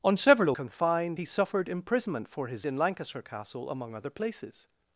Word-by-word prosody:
On 195 +1 +5
several 205 - +8
confined 170 +5 0
he 175 +1 -6
suffered 195 +3 0
imprisonment 200 +1 -2
for 140 -4 -6
his 120 -4 -8
in 140 -2 -2
Lancaster 165 +1 -1
Castle 115 +2 -10
among 120 -4 -7
other 125 +6 -8
places. 220 +4 -7
170 Hz, 170 wpm, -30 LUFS, 135-195 Hz, -, several